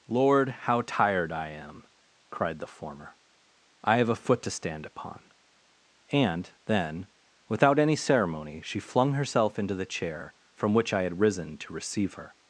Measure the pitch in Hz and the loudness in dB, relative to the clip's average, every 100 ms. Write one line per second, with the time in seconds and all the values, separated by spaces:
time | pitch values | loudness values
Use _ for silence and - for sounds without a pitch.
0 | - 120 135 139 131 127 - 120 120 - | -2 2 4 4 2 -2 0 0 0 2
1 | 104 95 80 80 78 76 76 76 - _ | 2 2 0 -4 -6 -10 -14 -18 -20 _
2 | _ _ _ - 87 78 73 - 76 71 | _ _ _ -4 -4 -4 -12 -12 -14 -12
3 | - _ _ _ _ _ _ _ - 117 | -18 _ _ _ _ _ _ _ 0 2
4 | 117 113 - 120 - - 85 78 78 - | 2 0 2 0 0 -6 -8 -8 -12 -12
5 | - 80 - _ _ _ _ _ _ _ | -14 -14 -20 _ _ _ _ _ _ _
6 | _ 143 117 85 92 _ - 107 80 80 | _ 2 2 0 -8 _ -2 0 0 -6
7 | 98 _ _ _ _ 110 139 143 151 147 | -12 _ _ _ _ 4 6 6 4 2
8 | - 131 92 78 76 78 - 104 - 123 | 4 4 4 -2 -8 -12 -8 -8 -2 0
9 | 135 139 139 127 107 - 101 95 95 - | 2 0 0 0 0 0 -4 -4 -4 -4
10 | 87 76 - _ _ - 107 110 110 101 | -6 -6 -12 _ _ -2 2 2 2 0
11 | 92 85 107 92 78 76 - 82 - - | -2 2 2 2 -8 -10 -10 -10 -6 -4
12 | 98 - 71 _ | -4 -4 -18 _